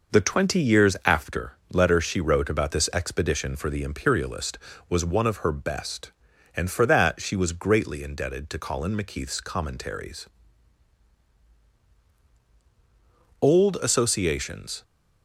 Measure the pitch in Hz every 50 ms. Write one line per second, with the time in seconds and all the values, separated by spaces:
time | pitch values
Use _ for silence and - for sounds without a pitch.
0 | _ _ - 104 - - - 185 196 190 - 185 151 117 107 107 104 98 95 -
1 | _ - 85 - - - - - 57 - - _ _ _ - 90 90 85 85 85
2 | - - - 98 80 76 73 69 71 - 76 76 73 71 - - - - - -
3 | - - - - 87 80 73 - - 67 67 - - 76 71 73 69 67 73 -
4 | - - 95 82 65 64 57 50 - - - - - - - - - _ 87 87
5 | 85 85 87 107 113 117 104 - - 87 76 69 - 82 76 - - - - -
6 | - - _ _ _ _ _ _ _ _ _ - 85 90 - - 120 127 156 123
7 | 90 80 - - - - 110 95 92 82 85 87 - 95 107 110 - - 76 71
8 | 71 71 71 71 69 65 65 65 73 - - 71 - - 73 67 76 92 110 104
9 | 98 - - 71 65 65 - - - - - 95 78 71 64 62 - - 50 50
10 | 50 50 - - - - _ _ _ _ _ _ _ _ _ _ _ _ _ _
11 | _ _ _ _ _ _ _ _ _ _ _ _ _ _ _ _ _ _ _ _
12 | _ _ _ _ _ _ _ _ _ _ _ _ _ _ _ _ _ _ _ _
13 | _ _ _ _ _ _ _ _ - 139 160 180 196 208 175 - - 127 - 131
14 | 117 113 - 107 90 82 - 76 - - - 50 - - - - _ _ _ _
15 | _ _ _ _